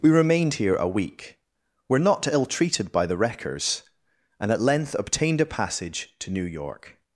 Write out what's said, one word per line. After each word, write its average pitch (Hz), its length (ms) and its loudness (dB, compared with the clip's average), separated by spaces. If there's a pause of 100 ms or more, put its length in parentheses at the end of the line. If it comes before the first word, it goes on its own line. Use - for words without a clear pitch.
We 160 80 6
remained 160 460 4
here 95 220 2
a 87 100 0
week, 92 500 -4 (500)
were 131 120 2
not 190 260 2
ill 139 220 2
treated 139 440 -2
by 87 140 2
the 87 120 -2
wreckers, 95 680 -4 (560)
and 104 120 0
at 110 80 2
length 143 380 0
obtained 156 420 0
a 156 60 4
passage - 760 -6
to - 120 -10
New 95 140 -2
York. 73 560 -10 (140)